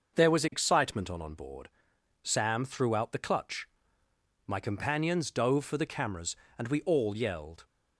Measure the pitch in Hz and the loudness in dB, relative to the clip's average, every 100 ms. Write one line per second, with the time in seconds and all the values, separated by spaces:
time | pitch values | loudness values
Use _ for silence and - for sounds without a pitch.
0 | _ - 165 160 156 - - 165 135 110 | _ 6 6 6 2 0 4 4 4 -2
1 | 90 87 78 76 67 67 67 _ _ _ | -4 -6 -8 -10 -10 -12 -16 _ _ _
2 | _ _ - - 110 113 127 - 123 107 | _ _ -2 2 2 2 -2 0 2 2
3 | 117 - - 185 - - - _ _ _ | 0 -6 0 0 0 -12 -12 _ _ _
4 | _ _ _ _ - 98 113 101 - 151 | _ _ _ _ -6 -4 -4 -4 -2 -2
5 | 160 175 135 - 120 143 139 147 156 - | 0 -2 -2 0 2 2 0 -4 -4 -4
6 | 123 87 85 - - - 117 147 190 156 | -4 -4 -8 -10 -16 -10 -4 -2 2 2
7 | 107 101 113 85 76 82 - _ _ | 2 -2 -4 -4 -10 -16 -20 _ _